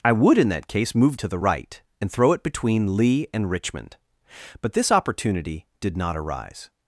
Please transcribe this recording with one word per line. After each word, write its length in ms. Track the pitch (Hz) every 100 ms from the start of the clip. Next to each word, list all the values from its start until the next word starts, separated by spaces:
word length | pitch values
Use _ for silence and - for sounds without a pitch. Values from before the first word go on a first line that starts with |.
I 80 | 117
would 260 | 110 165 269
in 120 | 120
that 180 | 80 -
case 280 | 104 117
move 220 | 117 135 135
to 120 | 95
the 120 | 90
right, 440 | 95 76 - - _ _
and 100 | 98
throw 220 | - 123
it 100 | 170
between 540 | 165 - 120 110 101 98
Lee 300 | 120 135 -
and 180 | 113 98
Richmond." 460 | 87 - 73 55 - _ _ _ - - -
But 120 | 113
this 180 | 220 247
opportunity 760 | 202 - 107 110 90 78 80 _ _
did 160 | 101 87
not 200 | 87 80
arise. 540 | 76 67 50 50 - _